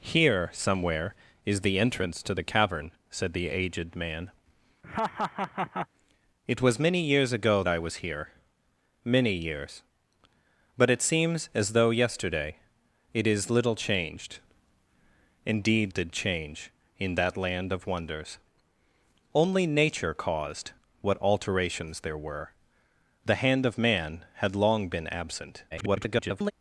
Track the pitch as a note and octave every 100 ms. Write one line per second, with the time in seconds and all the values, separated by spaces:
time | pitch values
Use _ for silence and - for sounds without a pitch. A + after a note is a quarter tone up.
0 | - E3 D#3 G2 E2+ - - F#2+ F2 D#2+
1 | F2 - - _ - G2+ G2 F#2+ A#2+ -
2 | F#2 - - F#2 F2 A2 G#2+ E2 E2 _
3 | _ - F#2 F2 F2 F2+ F#2 F2 E2 F2
4 | E2+ D#2+ E2 _ _ _ _ _ - -
5 | A3 - G#3+ - F#3+ - F3+ - - _
6 | _ _ _ _ - A#2+ B2+ A2+ D#3+ F3+
7 | D#3 C#3 B2+ A#2+ A2 G2+ F2+ E2+ E2 -
8 | F2+ D2 D2+ _ _ _ _ _ _ _
9 | A#2+ B2+ B2 F2+ E2 D2 C#2 - _ _
10 | _ _ _ _ _ _ _ - B2 B2
11 | - D#3+ E3 E3 - A#2 G2+ A2+ A#2 A#2
12 | A#2+ - F#2+ D#2+ D2+ - _ _ _ _
13 | _ A#2 A2 G#2 G2 A#2+ B2 A2 - G2
14 | D#2+ - - - _ _ _ _ _ _
15 | _ _ _ _ - A2 G#2 A2 G#2 -
16 | F2 - G#2 E2+ D2+ D#2 - _ _ _
17 | F#2+ F2 F2+ F#2+ F#2 F2+ F#2 F#2 - F2
18 | E2 D#2 D2 - _ _ _ _ _ _
19 | _ _ _ D3 F3 F#3+ F3 D3 D3+ -
20 | E2+ D#2 - D#2+ D2 D2+ - _ _ _
21 | G2 G2 G2 G#2 - F#2 F2+ - D#2+ D#2+
22 | E2 D#2 D2+ D2 D2 _ _ _ _ _
23 | _ _ - G2+ C3 C3 B2+ A2+ A#2 G2
24 | D#2 E2 - - G2+ G2 G#2 A2 F#2 F2
25 | D#2+ E2+ D#2+ - - - - E2 G2 G2
26 | A2 A2+ - G2+ G#3 _